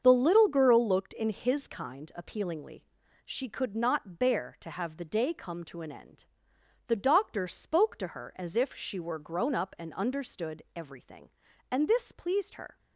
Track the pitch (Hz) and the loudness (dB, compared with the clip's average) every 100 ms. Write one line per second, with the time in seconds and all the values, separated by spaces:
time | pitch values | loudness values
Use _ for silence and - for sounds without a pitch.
0 | 254 254 262 415 415 277 262 233 226 190 | 6 6 6 6 6 6 6 6 4 0
1 | - - 220 208 247 285 - - 123 135 | 0 -4 -4 -2 -2 0 -2 -6 -10 -10
2 | 156 - - 214 185 160 139 120 _ _ | -12 -14 -10 -6 -6 -6 -10 -18 _ _
3 | _ _ - - 254 - 254 202 233 285 | _ _ -12 -8 -8 -4 -4 0 0 0
4 | 196 170 254 202 123 - 170 151 170 160 | -4 0 2 2 -4 -12 -12 -6 -8 -8
5 | 165 214 262 330 - 175 165 170 156 120 | -4 0 0 -4 -8 -8 -8 -10 -10 -10
6 | 62 - - _ _ _ _ _ - 220 | -16 -20 -20 _ _ _ _ _ -4 0
7 | 254 330 440 202 180 - - 320 440 - | 4 4 2 -4 -2 -2 2 2 2 0
8 | 180 131 123 - 175 190 269 - - 190 | -8 -8 -12 -8 -2 0 -2 -4 -8 -6
9 | 165 156 151 170 262 202 190 - 165 - | -4 -6 -4 -2 0 0 -2 -6 -10 -2
10 | 220 254 180 - 160 156 - 170 147 135 | -2 -2 -6 -6 -6 -8 -12 -12 -10 -14
11 | _ 87 71 _ _ _ _ 262 302 466 | _ -20 -20 _ _ _ _ 0 2 2
12 | - - 349 392 - - - _ _ | 0 -6 0 0 -2 -10 -16 _ _